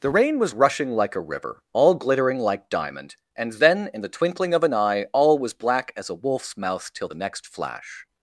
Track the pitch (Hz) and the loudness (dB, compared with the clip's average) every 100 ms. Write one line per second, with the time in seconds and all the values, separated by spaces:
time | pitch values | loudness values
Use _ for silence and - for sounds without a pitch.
0 | 139 170 285 302 196 107 135 - 135 113 | 2 2 2 2 -2 2 2 2 -2 0
1 | 104 98 76 71 64 - _ 113 151 165 | 0 -2 -8 -8 -8 -12 _ 4 4 4
2 | 120 135 131 131 107 98 _ 87 73 69 | 2 2 2 0 -2 -2 _ -4 -4 -10
3 | 71 - _ - 117 110 156 190 208 110 | -16 -20 _ -8 -8 4 4 4 -2 -8
4 | 101 - 170 180 180 170 160 110 104 101 | -10 -2 -2 0 0 2 2 2 2 0
5 | 101 135 151 151 120 - 117 127 - - | 0 2 4 4 0 -2 0 0 -2 -12
6 | - 87 131 131 - - 95 92 - - | -10 -6 -4 -4 -6 -6 -4 -4 -8 -10
7 | 92 80 98 - - - 71 57 - - | -10 -6 -8 -8 -16 -8 -8 -8 -16 -18
8 | - _ | -20 _